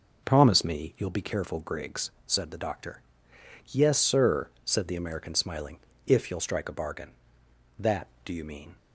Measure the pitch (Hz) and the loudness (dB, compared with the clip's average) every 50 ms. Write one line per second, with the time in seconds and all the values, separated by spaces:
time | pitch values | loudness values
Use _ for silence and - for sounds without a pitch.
0 | _ _ _ _ _ - 135 135 143 117 95 - - 85 80 73 78 78 _ - | _ _ _ _ _ 4 6 8 8 8 6 4 2 0 -4 -6 -8 -10 _ -6
1 | 104 92 87 101 92 - - 104 - - 80 80 80 - 80 78 67 - 80 - | -6 -4 -4 -6 -6 -4 -4 -4 -4 -4 -6 -8 -6 -6 -6 -6 -6 -8 -6 -6
2 | - - _ _ _ - - 98 87 80 85 85 85 78 - - - 85 - - | -8 -8 _ _ _ -2 -2 -2 -2 -6 -8 -8 -6 -6 -6 -8 -10 -12 -12 -14
3 | _ _ _ _ _ _ - - - - - - _ - - 127 147 151 143 - | _ _ _ _ _ _ -20 -20 -20 -20 -20 -20 _ -6 2 4 4 6 6 4
4 | - - - 139 131 104 78 69 69 - _ _ _ - - 107 92 87 90 87 | 4 4 4 6 6 6 4 2 -2 -6 _ _ _ -2 -2 -2 0 -2 -4 -6
5 | 87 85 80 78 - 82 80 - - 90 82 78 73 71 76 - _ _ _ _ | -4 -6 -6 -8 -8 -4 -4 -2 -2 -2 -6 -8 -8 -10 -12 -18 _ _ _ _
6 | _ - 135 117 - - 90 85 - - 95 82 - - 76 - 78 76 76 - | _ 4 4 4 4 -2 -6 -6 -4 -4 -4 -4 -4 -6 -8 -6 -6 -6 -6 -10
7 | - - _ _ _ _ _ _ _ _ _ _ _ _ _ - 101 110 104 90 | -14 -16 _ _ _ _ _ _ _ _ _ _ _ _ _ -2 0 0 0 0
8 | - _ _ _ _ - 87 82 78 78 76 73 73 82 85 _ _ _ | -4 _ _ _ _ -8 -8 -6 -8 -10 -12 -14 -14 -18 -20 _ _ _